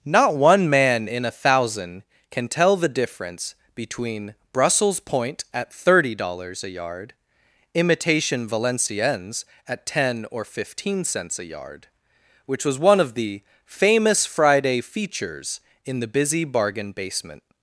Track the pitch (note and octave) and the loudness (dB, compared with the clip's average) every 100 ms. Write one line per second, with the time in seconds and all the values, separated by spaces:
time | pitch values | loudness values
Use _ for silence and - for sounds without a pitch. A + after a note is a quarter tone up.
0 | C#3+ F#3+ C4 D3 D3 G3 F3 C#3 C3+ A#2+ | 4 4 4 6 6 6 6 4 4 2
1 | G#2+ A#2+ A#2+ - C#3+ C3 A#2+ G#2+ F2 F2+ | -2 -4 -4 0 2 4 2 -4 -10 -14
2 | _ _ _ - A#2+ - F3+ G3 E3 B2+ | _ _ _ -8 -6 2 2 4 0 0
3 | A#2+ - F2+ F2+ - - _ - A2+ - | -4 -4 -12 -10 -14 -14 _ -12 -10 -6
4 | A#2+ G#2+ G#2 A2 _ C3 D3+ - G#3 F#3 | -6 -6 -10 -16 _ 2 2 4 0 -2
5 | - C3+ A#2+ D#3+ - A#2+ A#2+ - - F#3 | -4 -2 -2 -8 -10 -8 -8 0 4 6
6 | C3+ G#2+ F#2 F2+ F2+ F#2 G2 F2+ E2+ F2 | 4 -4 -6 -6 -10 -10 -10 -8 -8 -10
7 | A2 _ _ _ _ _ _ E3 F3 D#3+ | -14 _ _ _ _ _ _ 0 2 2
8 | E3+ D#3 - C3 A2+ A2+ B2 B2 - G#2 | 2 0 0 -4 -2 -2 -2 -2 -4 0
9 | B2 A2+ F#2 A#2 - _ - B2 - D#3 | 0 -2 -8 -12 -14 _ -12 -10 -4 -2
10 | C3 A#2 A2 A#2+ G#2 - G#2 - G3+ G3 | 0 -2 -6 -8 -8 -8 -8 -6 -6 -4
11 | E3+ G#2+ F2 - F2 D2+ C2+ D2 _ _ | -4 -6 -8 -10 -10 -12 -12 -16 _ _
12 | _ _ _ _ - C3+ D3 C3+ F3+ G3+ | _ _ _ _ -6 -2 -2 2 4 6
13 | C#3+ A#2 G#2+ G2+ _ _ _ - G3 A3+ | 2 -2 -6 -6 _ _ _ 0 2 4
14 | G#3+ G3+ - - D3+ C#3+ C3+ B2 - A3 | 2 0 -2 2 4 4 2 -2 -4 -8
15 | G3+ - F#2 D2 C#2 - _ _ - C3 | -8 -6 -8 -8 -12 -12 _ _ -8 -6
16 | A#2 C#3 C#3+ C#3 D3 B2 G#2 G2+ G2+ G2 | -2 0 0 -2 -2 0 -2 -4 -10 -8
17 | F#2+ - D#2+ D2 _ _ | -8 -8 -10 -18 _ _